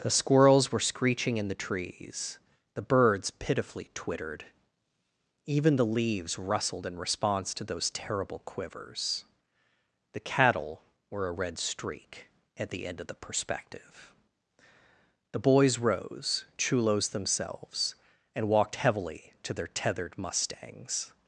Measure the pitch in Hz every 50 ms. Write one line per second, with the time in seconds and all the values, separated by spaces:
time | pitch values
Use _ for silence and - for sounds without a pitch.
0 | - 110 - - - - 135 135 135 139 135 139 127 - - 107 - - - -
1 | 131 127 123 - - 135 117 110 101 98 95 - - - 104 92 87 - - -
2 | - - - - - - - - _ _ _ _ _ _ _ 113 107 _ 131 127
3 | 127 113 101 98 - - _ _ - - 139 117 104 - - 95 90 _ _ -
4 | - - 85 - 82 78 76 - - - _ _ _ _ _ _ _ _ _ _
5 | _ _ _ _ _ _ _ _ _ - 143 147 143 160 147 127 120 107 110 120
6 | 117 113 107 95 82 82 - - 92 95 104 101 - - - 90 87 92 90 85
7 | 90 - - - - 104 101 95 95 - - - 107 - 87 85 - - _ -
8 | - - 110 98 92 - 80 76 _ - - - 90 82 - - - - - -
9 | - - - - - _ _ _ _ _ _ _ _ _ _ _ _ _ _ _
10 | _ _ - 104 _ - - - 131 123 107 90 73 76 80 - _ _ _ _
11 | _ _ - 101 95 90 85 90 92 87 82 80 - - - - - 98 76 64
12 | _ _ - - - _ _ _ _ _ _ - 107 98 98 92 95 90 87 85
13 | 82 - - _ - - - - - - - - - _ - - - - - -
14 | - - _ _ _ _ _ _ _ _ _ _ _ - _ _ _ _ _ _
15 | _ _ _ _ _ _ - 110 101 135 131 139 139 135 117 117 117 117 98 85
16 | - - - - - - - - - _ _ - - - 131 123 113 110 104 104
17 | - - - 107 95 - - - 90 - - - - _ - - - - - _
18 | _ _ _ _ _ _ _ 123 110 104 107 107 101 - - - - 127 107 104
19 | 90 82 80 82 - - _ _ - - 110 - 85 - _ - - 117 95 -
20 | 87 85 - - 95 87 - - - - - - - - - 101 - - - -
21 | - - _ _ _